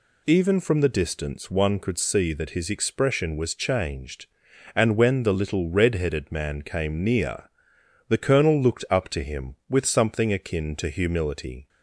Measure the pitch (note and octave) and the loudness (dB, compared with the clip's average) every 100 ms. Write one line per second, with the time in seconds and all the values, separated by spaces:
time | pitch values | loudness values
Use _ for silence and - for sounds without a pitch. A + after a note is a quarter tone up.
0 | _ _ - F3 F#3 F#3+ - D3+ C#3+ G#2 | _ _ 2 2 4 0 0 2 2 2
1 | E2+ - D2 C2 - F#2 G2 G2+ - F2 | -2 -4 -8 -8 -4 0 2 0 -4 -6
2 | - G#2+ E2+ D2+ D#2 F2+ E2 G#2 - - | 0 0 0 -2 -4 -4 -4 -4 -6 -2
3 | C3+ - E2 D#2 D#2+ - - B2 D#2+ C2+ | -2 -2 -4 -4 -6 -6 -4 -2 -2 -6
4 | B1+ - - _ _ - - G2 A2+ G#2+ | -12 -18 -20 _ _ -20 -6 2 4 6
5 | A#2+ C3+ A2 F#2 G2 G2 E2+ F#2 A#2+ G2 | 6 4 2 0 0 -2 0 4 4 4
6 | F2 D#2 C#2+ D#2 D2+ D2 - E2+ D#2 D#2 | -2 -4 -6 -6 -4 -6 -6 -4 -4 -2
7 | G2+ A#2+ D2 - - _ _ _ _ _ | 0 0 0 -6 -16 _ _ _ _ _
8 | _ A2+ - C#3 D#3 D3+ B2 - - F#2 | _ -2 4 4 6 4 2 0 0 0
9 | - - C#2+ C#2+ C2 - _ C3+ - - | 0 -8 -6 -8 -8 -14 _ -2 0 0
10 | A2 - A2+ G2 - E2+ D#2 D2+ D#2+ E2 | 0 0 0 -2 -4 -6 -4 -4 -6 -4
11 | E2+ E2+ D2+ C#2+ C2+ B1+ C2+ _ | -2 -2 -4 -6 -10 -12 -18 _